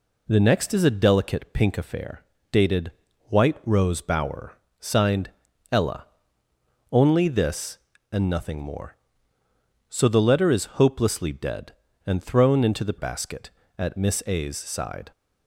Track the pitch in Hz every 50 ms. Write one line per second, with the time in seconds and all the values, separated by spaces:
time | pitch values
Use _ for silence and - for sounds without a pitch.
0 | _ _ _ _ _ - 110 107 101 110 - - - - - 202 180 151 113 98
1 | 107 104 98 98 92 - - - - _ _ - 110 101 - - 87 - - -
2 | - - - - _ _ _ _ _ _ - 107 98 90 95 90 82 82 _ _
3 | _ _ _ _ _ _ 123 104 113 147 151 - - 117 107 98 95 90 87 -
4 | - - 85 78 73 69 - - - - - _ _ _ _ _ - - - 113
5 | 104 101 101 98 92 - _ _ _ _ _ _ _ _ 131 110 85 67 52 -
6 | - _ _ _ _ _ _ _ _ _ _ _ _ _ _ _ _ _ - 123
7 | 135 151 156 170 180 170 131 107 85 73 - - - - - _ _ _ _ _
8 | _ _ - 101 98 92 87 82 - - 78 73 73 71 71 - - - _ _
9 | _ _ _ _ _ _ _ _ _ _ _ _ _ _ _ _ _ _ - -
10 | 131 120 107 113 107 113 131 160 190 175 131 98 - - - - 135 131 - -
11 | 117 110 - - 90 78 69 69 - 67 55 50 - - - _ _ _ _ _
12 | _ 104 92 90 - - - 123 127 131 139 139 123 110 104 - 107 98 98 -
13 | - 64 62 - - _ - 65 - - _ _ _ _ _ - 92 87 - 95
14 | 98 101 98 - - - 95 85 76 71 71 - - - - - 65 50 50 50
15 | - - _ _ _ _ _ _ _